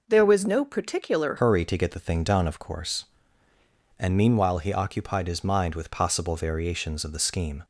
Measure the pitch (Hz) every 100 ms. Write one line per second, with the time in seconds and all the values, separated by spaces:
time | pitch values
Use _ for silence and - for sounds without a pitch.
0 | _ 220 208 202 196 220 285 - - 349
1 | - 170 151 - 120 95 85 90 85 82
2 | - 82 80 98 85 - - 82 82 -
3 | - _ _ _ _ _ _ _ _ _
4 | 92 95 110 117 92 87 87 98 95 -
5 | - 101 87 85 95 98 87 80 78 -
6 | 90 - 85 80 80 80 85 85 80 76
7 | 80 80 - 95 82 69